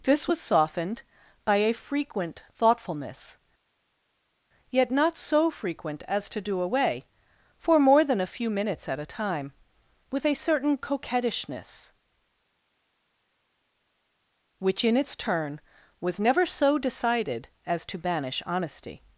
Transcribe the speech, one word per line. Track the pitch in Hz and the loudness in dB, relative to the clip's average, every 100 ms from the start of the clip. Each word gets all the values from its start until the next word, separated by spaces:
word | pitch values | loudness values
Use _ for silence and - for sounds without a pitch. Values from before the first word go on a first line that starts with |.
This | - 294 - | 2 2 2
was | 339 | -4
softened | - 175 156 - 170 226 _ _ _ _ | 2 2 2 -2 -6 -8 _ _ _ _
by | - 202 | 0 2
a | 214 | 2
frequent | 226 - 285 285 202 170 - - | -2 -4 -4 -4 -4 -6 -8 -20
thoughtfulness, | - 226 240 - 151 123 120 - - _ _ _ _ _ _ _ _ _ _ _ _ _ | 2 2 2 -2 -8 -8 -12 -18 -20 _ _ _ _ _ _ _ _ _ _ _ _ _
yet | 254 240 | 2 2
not | 262 320 - | 4 2 0
so | - 302 320 | 0 2 2
frequent | - 196 160 156 151 - | 0 -6 -6 -8 -8 -4
as | 202 - | -4 -2
to | 214 | -8
do | 196 190 | -4 -2
away, | 180 254 240 123 - _ _ _ _ _ | -2 0 0 -2 -10 _ _ _ _ _
for | - 320 | 4 6
more | 269 285 | 8 6
than | 294 220 | 6 0
a | 180 | -2
few | - 233 | -4 -4
minutes | 202 214 160 - | -2 -2 -4 -6
at | 135 | -6
a | 147 | -6
time, | - 208 160 139 _ _ _ _ _ _ | -6 -4 -4 -6 _ _ _ _ _ _
with | 269 294 | -2 0
a | |
certain | 285 - 302 285 277 | 0 0 0 2 0
coquettishness; | - 277 - 247 240 - - 120 - - - _ _ _ _ _ _ _ _ _ _ _ _ _ _ _ _ _ _ _ _ _ _ _ _ _ _ _ | -2 -6 -2 -2 0 -4 -6 -10 -12 -20 -20 _ _ _ _ _ _ _ _ _ _ _ _ _ _ _ _ _ _ _ _ _ _ _ _ _ _ _
which | 190 190 | -2 2
in | 226 233 | 2 2
its | 190 - | 0 -6
turn | - 170 147 151 _ _ _ _ | -2 -2 -2 -8 _ _ _ _
was | 175 175 | -4 0
never | 220 269 349 | 2 2 0
so | - 277 294 | 2 2 4
decided | 254 - 233 240 180 117 - _ - | -2 -2 -2 0 -2 -6 -8 _ -4
as | 170 - | -4 -4
to | 175 | -6
banish | 180 165 135 - - | -2 -2 -2 -6 -4
honesty. | 180 170 - - 76 _ | -4 -4 -8 -14 -16 _